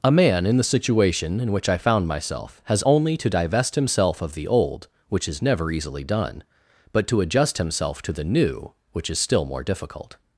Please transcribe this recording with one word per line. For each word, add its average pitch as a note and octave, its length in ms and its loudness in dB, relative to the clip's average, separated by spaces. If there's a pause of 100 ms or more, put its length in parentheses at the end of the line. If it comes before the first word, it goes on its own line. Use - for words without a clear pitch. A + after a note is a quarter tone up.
A C3 60 4
man C3 380 4
in A#2 100 4
the B2+ 60 4
situation G2+ 760 2
in A#2+ 120 -2
which G2 180 0
I F#2 80 2
found G#2 300 2
myself D2 580 -6
has G#2+ 200 0
only D3+ 320 4
to - 120 -2
divest F2+ 460 0
himself G#2 460 0
of D#2+ 120 -6
the D#2 140 -8
old, F#2 400 0 (220)
which F#2+ 180 -2
is D2+ 160 -6
never E2 300 0
easily C#2+ 320 -6
done, G2+ 400 -4 (480)
but G#2+ 160 2
to A2+ 100 2
adjust G2 380 2
himself D#2+ 460 -4
to F#2 100 -6
the D2+ 100 -6
new, G2+ 480 -2 (220)
which - 180 -6
is D#2+ 80 -4
still F#2+ 240 2
more C2+ 200 -6
difficult. - 520 -8 (220)